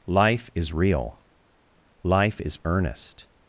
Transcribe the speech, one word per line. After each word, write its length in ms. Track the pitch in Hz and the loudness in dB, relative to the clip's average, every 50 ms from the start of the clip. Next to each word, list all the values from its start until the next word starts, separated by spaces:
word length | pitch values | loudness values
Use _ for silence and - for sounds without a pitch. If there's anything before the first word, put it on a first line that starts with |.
| _ | _
Life 420 | - 87 98 104 110 117 117 - - _ | 2 2 4 4 4 2 0 -4 -6 _
is 180 | 87 82 73 | -4 -4 -2
real! 480 | 76 78 90 98 90 69 58 55 - _ _ _ _ _ _ _ _ _ _ _ _ _ _ _ _ _ - | 0 0 2 2 2 0 -2 -6 -12 _ _ _ _ _ _ _ _ _ _ _ _ _ _ _ _ _ 0
Life 360 | 87 92 98 101 107 110 - | 2 2 4 2 0 -2 -4
is 180 | - - - - - | -6 -6 -6 -4 -4
earnest 680 | 82 87 95 92 69 57 - - - - - - _ _ _ _ | -2 0 0 0 -2 -4 -8 -12 -14 -14 -18 -20 _ _ _ _